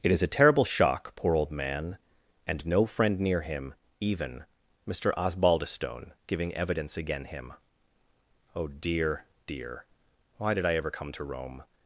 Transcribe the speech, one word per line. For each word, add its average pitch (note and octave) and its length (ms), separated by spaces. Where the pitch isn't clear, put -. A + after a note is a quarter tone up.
"It F2+ 80
is F#2+ 120
a F2 40
terrible C#3+ 380
shock - 500
poor E2+ 200
old D2+ 160
man! D2 480
and D#2 180
no F2+ 220
friend G#2 320
near F#2 220
him, C#2+ 340
even D#2 460
Mister F#2+ 260
Osbaldistone F2 1000
giving E2+ 300
evidence E2 420
again D2 280
him. B1+ 280
Oh, E2+ 120
dear, D#2 580
dear! B1 400
why G#2+ 160
did F#2 140
I E2+ 80
ever D#2 160
come D2 220
to D2 120
Rome?" C2 380